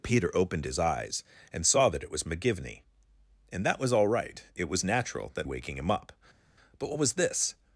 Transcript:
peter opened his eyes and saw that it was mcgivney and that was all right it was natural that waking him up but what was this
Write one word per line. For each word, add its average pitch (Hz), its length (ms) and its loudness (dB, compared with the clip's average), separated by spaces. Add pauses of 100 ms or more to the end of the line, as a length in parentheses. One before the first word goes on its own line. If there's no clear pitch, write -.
peter 120 320 2
opened 87 300 2
his 65 140 -4
eyes 71 440 -2 (280)
and 82 140 -6
saw 135 240 6
that 73 140 -2
it - 80 -12
was - 140 -4
mcgivney 82 580 -2 (720)
and 95 140 -4
that 170 140 2
was 127 120 2
all 104 160 6
right - 360 -2 (120)
it 110 120 -2
was 92 160 -2
natural 92 500 -2
that - 140 -6
waking 67 340 -8
him 76 120 -2
up - 220 -2 (640)
but 143 120 -6
what 147 100 -4
was 147 140 2
this - 420 -2 (200)